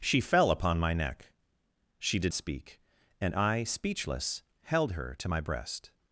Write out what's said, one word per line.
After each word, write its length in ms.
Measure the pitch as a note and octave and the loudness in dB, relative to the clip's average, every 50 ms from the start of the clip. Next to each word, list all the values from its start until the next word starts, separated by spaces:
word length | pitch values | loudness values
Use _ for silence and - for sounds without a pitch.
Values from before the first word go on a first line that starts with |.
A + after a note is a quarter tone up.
She 180 | - - - C3+ | 0 2 2 2
fell 320 | - - - F3+ E3+ G#2 | 2 4 4 6 6 6
upon 280 | D#2 - E2 F2 E2+ E2 | 4 2 2 2 2 4
my 140 | E2 E2 E2 | 2 2 2
neck. 380 | E2 D#2 C2 - - - - _ _ _ _ _ _ _ _ _ _ _ _ _ _ | 0 -2 -2 -4 -10 -18 -20 _ _ _ _ _ _ _ _ _ _ _ _ _ _
She 200 | - - - G2 | -4 -2 0 2
did 140 | F2 F2+ | 0 0
speak, 480 | - - - D#2 D2 C2 - - - _ _ _ _ _ _ _ _ _ | -2 -2 -6 -6 -8 -8 -10 -16 -20 _ _ _ _ _ _ _ _ _
and 120 | G2+ F2+ - | -2 -2 0
I, 280 | G2 G#2 G#2+ A2 A#2 | 2 0 2 2 0
speechless, 800 | A#2 - - - - G3+ G3 - - D#2 C2+ B1+ - - - - _ _ _ _ | -2 -4 -6 -4 -4 -4 -4 -4 -4 -4 -4 -4 -4 -6 -8 -8 _ _ _ _
held 280 | _ - D#3 E3 D#3 A#2+ | _ 0 2 2 2 2
her 240 | F2+ D#2+ B1+ B1 C#2 | -2 -6 -6 -8 -8
to 140 | - - | -6 -4
my 120 | F#2 E2+ D#2+ | -2 -2 -2
breast. 520 | D2+ D#2+ C#2+ A#1+ A1+ - - - - - _ _ _ _ | -2 -2 -4 -4 -6 -10 -12 -12 -14 -18 _ _ _ _